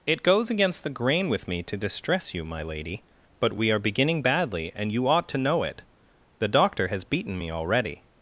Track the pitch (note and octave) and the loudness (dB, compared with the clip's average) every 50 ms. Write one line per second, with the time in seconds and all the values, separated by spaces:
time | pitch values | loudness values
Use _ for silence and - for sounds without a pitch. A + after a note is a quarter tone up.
0 | _ - D#3+ D#3 - F3+ F#3+ G#3 A#3 A#3 A#3 G3+ G3+ F#3 F3 - - D3+ C3+ - | _ 0 0 2 4 4 4 4 4 0 2 2 2 2 2 -2 -4 -6 -4 0
1 | A#2 B2+ D3 F3 F#3+ E3 A2 F#2 - - F2 F2 E2+ - - G2 G#2 G2 - - | 2 2 2 2 2 0 0 -2 0 -2 -4 -4 -4 -4 -6 -4 -2 -2 -2 -2
2 | - - E3+ F#3 - - - F2 D#2 D#2+ D#2+ D#2+ D#2 D#2+ D#2+ D#2 D2+ D#2+ F2 - | 0 0 0 0 0 -4 -6 -4 -4 -4 -6 -6 -6 -6 -6 -6 -6 -6 -8 -10
3 | _ _ _ _ _ _ _ _ - A#2 A2 G#2 A2+ A2 G#2+ G#2+ G#2 A2 G2+ - | _ _ _ _ _ _ _ _ 0 0 2 2 2 2 2 2 2 0 0 0
4 | C3 D#3 E3 D#3+ B2 B2+ C#3 E3+ F3+ B2 F#2+ E2 D#2+ E2 - F#2+ G#2 G#2+ G#2 A#2+ | 0 0 -2 0 0 0 2 2 -2 -2 -4 -6 -6 -6 -6 -6 -4 -2 -2 0
5 | B2+ C3 D3+ E3+ E3 - - C3+ C3 C#3 D#3+ E3 F#2+ C#2+ - - - _ _ _ | 2 2 2 2 0 -2 -4 -2 0 0 0 0 -2 -4 -6 -10 -18 _ _ _
6 | _ _ _ _ _ _ _ _ A2 G#2 G#2 C#3 F3 G3+ - - F#2+ F2 G#2 F#2+ | _ _ _ _ _ _ _ _ -2 2 4 4 4 4 2 -2 -2 -2 -2 -6
7 | - - C#3+ E3+ - - F#2+ F2+ F2 E2 E2 E2 E2 E2+ G#2 B2+ A#2 D#2+ C#2+ - | -4 -2 -4 -4 -2 -4 -4 -4 -4 -4 -4 -4 0 2 2 2 0 -2 -6 -10
8 | - _ _ _ | -16 _ _ _